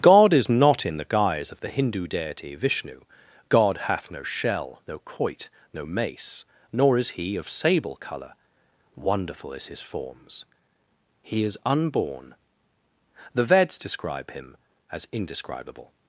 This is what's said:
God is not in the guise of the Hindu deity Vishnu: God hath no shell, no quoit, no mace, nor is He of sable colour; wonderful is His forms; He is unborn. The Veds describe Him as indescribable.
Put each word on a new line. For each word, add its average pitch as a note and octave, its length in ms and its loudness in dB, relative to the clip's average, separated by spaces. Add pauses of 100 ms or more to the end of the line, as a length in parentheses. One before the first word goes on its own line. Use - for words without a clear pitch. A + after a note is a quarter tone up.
God G3 320 10
is C3 160 4
not C3 340 6
in D#2+ 140 -4
the D2+ 80 -6
guise F2+ 460 0
of - 80 -18
the - 100 -8
Hindu G#2+ 380 -2
deity D#2 480 -6
Vishnu: D2 460 -4 (480)
God G#2 360 4
hath - 240 -2
no D2 140 -10
shell, D#2 640 -4
no D#2 100 -8
quoit, - 500 -6 (280)
no D2+ 100 -6
mace, E2 640 -6 (260)
nor C3 240 4
is A#2+ 140 0
He F#2+ 260 -4
of E2 140 -8
sable D3+ 460 0
colour; C2+ 360 -12 (640)
wonderful F2 560 -2
is C2+ 140 -10
His - 160 -14
forms; C2 640 -10 (760)
He A2 220 -2
is G#2 220 -4
unborn. A2 680 -2 (1000)
The B2 100 4
Veds F3+ 340 4
describe C#2+ 520 -8
Him C2+ 260 -14 (340)
as E2 220 -8
indescribable. C2 800 -8 (180)